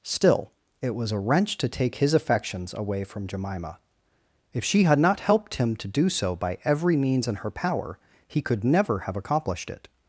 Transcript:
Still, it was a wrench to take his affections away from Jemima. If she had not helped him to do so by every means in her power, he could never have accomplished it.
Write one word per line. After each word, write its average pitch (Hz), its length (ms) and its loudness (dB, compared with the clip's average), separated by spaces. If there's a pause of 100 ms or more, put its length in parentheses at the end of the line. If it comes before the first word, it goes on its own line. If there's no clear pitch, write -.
Still, - 480 2 (300)
it 123 140 -2
was 113 160 -4
a 104 80 -2
wrench 143 380 0
to 127 120 -2
take 127 260 -2
his 147 180 2
affections 107 640 0
away 101 280 -4
from 98 240 -8
Jemima. 95 520 -6 (760)
If 123 100 -4
she 196 200 4
had 151 140 6
not 175 220 4
helped - 360 2
him 117 200 0
to - 120 -12
do 147 200 2
so 92 280 -2
by 90 280 -4
every 160 320 2
means 131 320 2
in 107 80 -2
her 107 140 -6
power, - 500 -6 (260)
he - 160 -2
could 110 220 -2
never 135 360 2
have 98 180 -6
accomplished 98 520 -4
it. - 200 -14 (180)